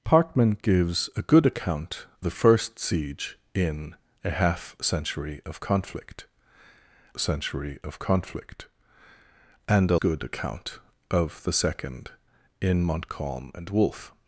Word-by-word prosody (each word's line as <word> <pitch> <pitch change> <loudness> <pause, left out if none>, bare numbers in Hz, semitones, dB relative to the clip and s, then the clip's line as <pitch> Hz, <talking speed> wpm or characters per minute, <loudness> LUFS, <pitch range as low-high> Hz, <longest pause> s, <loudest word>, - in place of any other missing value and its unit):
Parkman 135 -10 +5
gives 90 -5 +2
a - - -2
good 160 -1 +7
account 85 - -2 0.2
the - - -1
first 115 0 +4
siege 75 -5 -3 0.2
in 80 -3 -2 0.3
'A - - -1
Half 85 -2 0
Century 75 0 -2
of 80 -1 -11
Conflict 100 -2 -3 0.9
Century 70 0 -3
of - - -11
Conflict', 95 -2 -3 1.0
and 95 -3 +4
a 85 - +6
good 80 -2 +1
account - - -7 0.3
of 85 -3 0
the - - -1
second 65 0 -1 0.5
in 90 -2 +2
'Montcalm 70 -6 -5
and 90 +2 -12
Wolfe'. 105 +1 0
85 Hz, 120 wpm, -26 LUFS, 75-100 Hz, 1.0 s, good